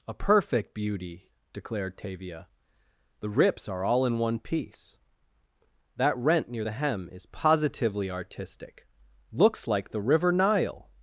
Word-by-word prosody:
"A - - -8
perfect 195 - +2
beauty!" 95 -4 -6 0.2
declared 95 -4 -6
Tavia. 95 -4 -10 0.7
"The 105 - -5
rips 105 - +2
are 95 0 -4
all 125 +4 +3
in 120 -2 +1
one 115 0 0
piece. 160 +8 -7 1.0
That 135 0 +2
rent 155 +5 +2
near 115 -3 -5
the 110 - -3
hem 110 -7 -3
is 90 -1 -13
positively 135 -11 +1
artistic 90 -1 -10 0.5
looks - - +4
like - - -1
the 105 - -4
river 160 - +4
Nile!" 190 +2 +1
115 Hz, 135 wpm, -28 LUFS, 95-150 Hz, 1.0 s, looks